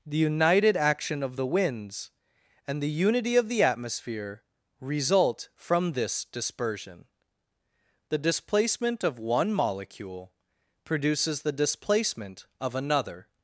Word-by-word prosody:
The 150 0 -5
united 160 +7 +5
action 150 -1 0
of 130 -1 -5
the 130 -1 -2
winds 125 - -2 0.6
and 145 +1 -5
the 145 - -1
unity 225 +9 +1
of 240 -3 +5
the 235 -3 +1
atmosphere 115 -3 -2 0.4
result 145 +2 +1
from 175 0 0
this 125 -5 -1
dispersion. 110 -6 -5 1.0
The 155 - 0
displacement 210 +9 +1
of 125 - 0
one 120 - 0
molecule 95 - -5 0.5
produces 150 -1 0
the 150 - -1
displacement 145 - -1
of 130 -1 -4
another. 135 -9 -2
145 Hz, 115 wpm, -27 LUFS, 115-175 Hz, 1.0 s, united